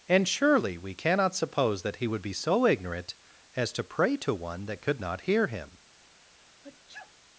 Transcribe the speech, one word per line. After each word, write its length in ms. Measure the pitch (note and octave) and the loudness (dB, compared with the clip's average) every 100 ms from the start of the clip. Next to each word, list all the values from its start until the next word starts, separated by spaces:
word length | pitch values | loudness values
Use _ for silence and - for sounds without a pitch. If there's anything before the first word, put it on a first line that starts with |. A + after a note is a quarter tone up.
| - | 4
And 200 | F#3 F#3 | 4 4
surely 500 | - C#4+ C#4 G#2+ E2+ | 2 4 4 2 -4
we 180 | F#2+ | -8
cannot 400 | F#2 D#3+ F#3+ F#3+ | -2 0 2 2
suppose 480 | - D#3 - B2 G2 | 0 -2 2 2 2
that 140 | G#2 - | -4 -2
he 100 | A#2+ | -2
would 140 | A2 | -2
be 120 | G2 | -4
so 320 | G2 - G#3 | -4 0 4
ignorant 500 | B3+ A#2+ F2+ F2 F2 - - - - | 4 2 -2 -6 -8 -16 -20 -20 -8
as 160 | - A#2 | -4 -2
to 100 | - | -4
pray 340 | G#2+ - G3 C#4 | -6 0 0 0
to 160 | - | -2
one 320 | G2+ E2+ E2+ | -4 -4 -6
that 160 | G2+ G#2 | -8 -6
could 180 | - C#3+ | -4 -2
not 220 | F2+ F#2 | -4 -4
hear 260 | - G#3+ F#3+ | 0 0 0
him. 300 | G#2 C#2+ - _ _ - _ _ - - _ C#4+ - - - F#5+ - - | -4 -10 -18 _ _ -20 _ _ -20 -20 _ -20 -20 -20 -20 -20 -20 -20